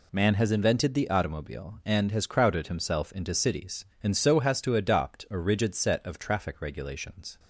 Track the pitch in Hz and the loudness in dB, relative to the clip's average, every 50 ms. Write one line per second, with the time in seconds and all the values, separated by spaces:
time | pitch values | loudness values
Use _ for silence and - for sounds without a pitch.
0 | _ _ - 95 101 107 101 95 117 101 110 107 98 110 120 123 - 143 131 143 | _ _ 0 2 4 4 4 4 4 2 2 4 4 4 4 4 2 0 2 0
1 | 143 - 95 95 85 76 78 78 73 - - - 95 - 113 117 _ 104 107 104 | 0 2 2 2 2 0 -4 -6 -8 -10 -12 -12 -12 -12 -14 -10 _ 0 2 2
2 | 101 101 104 110 95 - - 135 123 107 90 85 78 - 85 82 - - 87 76 | 2 2 0 -2 -2 0 2 4 4 4 4 0 -4 -4 -6 -6 -2 -2 -2 -2
3 | 76 - - 95 87 90 87 - - 131 87 73 - - - - - _ _ _ | -2 -4 -6 -6 -6 -4 -2 0 0 0 -2 -2 -8 -10 -14 -14 -14 _ _ _
4 | - 104 98 - - 143 156 156 123 139 135 - - 131 120 110 98 113 107 85 | -2 -2 0 2 4 4 4 4 4 2 -2 0 -2 0 0 0 2 2 2 2
5 | 65 - - - - _ 104 90 82 95 107 101 120 104 - - - 107 85 - | 2 -2 -10 -20 -14 _ -6 -2 0 0 2 2 0 -2 -2 -2 0 0 0 -2
6 | - 90 85 - - - 107 101 - - - - 80 73 71 71 67 69 69 - | -4 -10 -10 -10 -4 -4 -4 -4 -4 -10 -10 -8 -10 -8 -8 -8 -8 -8 -8 -8
7 | - - - 90 87 - - _ _ | -10 -12 -14 -16 -16 -18 -18 _ _